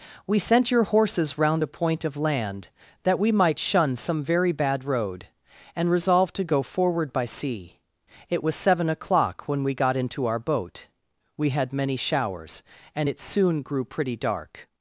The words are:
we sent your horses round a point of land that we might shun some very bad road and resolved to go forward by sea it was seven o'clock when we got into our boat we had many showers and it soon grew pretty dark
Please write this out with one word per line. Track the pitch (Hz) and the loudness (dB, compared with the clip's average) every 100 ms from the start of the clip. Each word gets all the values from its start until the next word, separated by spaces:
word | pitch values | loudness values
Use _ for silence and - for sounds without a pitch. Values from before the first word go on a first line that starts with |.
| - - | -20 -14
we | - 208 | 0 0
sent | - 240 247 | 4 2 4
your | 240 | 2
horses | 220 214 214 - 151 - | 4 2 2 0 -2 2
round | 151 160 | 2 2
a | 156 | -2
point | - 165 165 | -2 -2 0
of | 156 143 | -4 -2
land | 156 139 107 98 - _ - _ | -2 0 -2 -6 -12 _ -20 _
that | - 170 | 0 2
we | 214 | 2
might | 214 170 151 | 4 2 2
shun | - 190 147 123 | 0 2 2 -2
some | - 156 | -2 -4
very | 147 170 180 | 0 2 2
bad | 147 139 139 | 0 -2 -2
road | 135 127 101 92 - _ _ - - - | -2 -2 -2 -6 -14 _ _ -20 -14 -4
and | 170 | 0
resolved | 175 180 180 185 - | 2 4 4 2 -2
to | |
go | 175 143 | 0 0
forward | 135 - 180 170 151 | 0 0 0 0 -2
by | 135 120 | -4 -4
sea | - 143 110 87 _ _ _ _ - - | -6 -6 -6 -10 _ _ _ _ -20 -4
it | 175 | -2
was | 156 - | -2 0
seven | 196 170 160 | 2 2 2
o'clock | 160 - 180 110 - - | -4 0 2 2 -4 -4
when | 143 | -2
we | 139 | -2
got | 131 131 131 | 0 0 0
into | 127 - 120 | -2 -2 -2
our | 117 | -2
boat | 117 139 90 - - _ _ _ _ - | -2 -2 -2 -12 -20 _ _ _ _ -4
we | 147 | -2
had | 139 127 | 0 -2
many | 139 139 131 | -2 -2 -2
showers | - 147 110 90 80 - _ - - | 0 0 -2 -6 -12 -16 _ -20 -12
and | 151 147 | -4 -4
it | - | -4
soon | - 202 185 156 | -4 2 2 2
grew | 131 143 | -2 -4
pretty | 123 - 131 | -4 -4 -4
dark | 117 123 92 78 - - _ | -2 -2 -4 -8 -20 -20 _